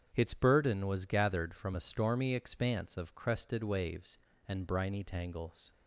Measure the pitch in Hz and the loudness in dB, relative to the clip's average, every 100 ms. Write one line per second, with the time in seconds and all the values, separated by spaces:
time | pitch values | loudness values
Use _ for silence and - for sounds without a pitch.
0 | _ - 117 - 127 143 143 98 98 98 | _ 0 0 4 6 6 4 0 0 -2
1 | 95 104 104 92 85 - 98 90 - - | 0 2 4 2 -2 -4 -4 -4 -4 0
2 | 110 123 131 127 - - 123 110 101 - | 0 2 0 -2 -4 -2 0 0 -4 -8
3 | 85 - - 113 - 113 107 98 85 85 | -8 -4 -2 -2 -2 -4 0 0 0 -4
4 | - - _ _ - 95 90 92 95 101 | -12 -18 _ _ -6 -4 0 0 0 -4
5 | 95 90 87 85 82 - - _ | -4 -4 -4 -6 -8 -10 -16 _